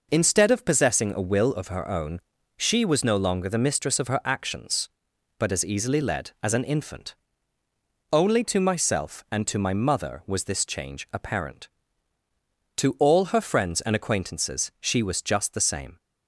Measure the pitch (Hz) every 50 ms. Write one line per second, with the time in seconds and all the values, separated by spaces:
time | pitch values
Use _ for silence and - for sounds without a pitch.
0 | _ _ 143 156 170 - - 214 208 208 247 233 _ - 156 - 151 123 - -
1 | 117 101 - 95 95 90 101 98 110 135 - 92 95 - 90 92 - - 98 85
2 | 78 76 82 82 _ _ _ _ _ _ _ - - - 214 240 233 185 151 -
3 | - 120 104 98 95 92 90 92 87 95 104 113 123 143 - - - 143 - -
4 | 135 - 127 - - 123 131 - - - - - - - - - - - _ _
5 | _ _ _ _ _ _ _ _ 113 98 95 87 - 87 104 101 104 123 139 156
6 | 147 104 78 69 - - _ _ - 107 110 120 127 - 151 151 143 - - -
7 | - - - _ _ _ _ _ _ _ _ _ _ _ _ _ _ _ _ _
8 | _ _ - 156 175 208 220 240 233 - - 196 185 185 185 165 - - 104 76
9 | 73 - - - - _ - 107 107 - - 107 98 92 95 101 117 143 143 101
10 | 80 67 60 71 _ - 95 92 - - 98 - - - - - 69 69 69 -
11 | - _ - 101 - - 113 98 80 67 - _ - _ _ _ _ _ _ _
12 | _ _ _ _ _ _ _ _ _ _ _ _ _ _ _ - - 135 131 _
13 | 147 143 160 180 196 - - 226 - - - 127 98 87 85 - - 110 107 107
14 | - - 113 98 90 - 82 78 - - 67 67 - - _ _ - - - 123
15 | 110 95 87 - - - 104 101 - - - 107 - - - 73 67 62 - _
16 | _ _ _ _ _